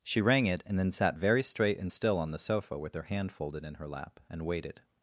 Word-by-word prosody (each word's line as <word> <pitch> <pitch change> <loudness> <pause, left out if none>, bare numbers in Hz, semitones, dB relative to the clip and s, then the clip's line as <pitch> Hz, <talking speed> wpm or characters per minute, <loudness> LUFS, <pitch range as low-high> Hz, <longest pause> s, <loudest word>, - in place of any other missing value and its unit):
She 115 - +1
rang 125 +3 +6
it, 90 -3 0
and 100 -2 -1
then 95 0 +1
sat - - +2
very 105 +10 +4
straight 105 -5 +2
and 95 -2 -4
still 105 +1 +2
on 80 -1 -3
the 75 - -6
sofa 105 -8 -1
with 75 +1 -9
her 80 - -6
hand 100 +2 -4
folded 75 +1 -8
in 75 -1 -10
her 75 -1 -11
lap, 70 -1 -11
and 80 -1 -8
waited. 85 -1 -5
95 Hz, 265 wpm, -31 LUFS, 80-105 Hz, -, rang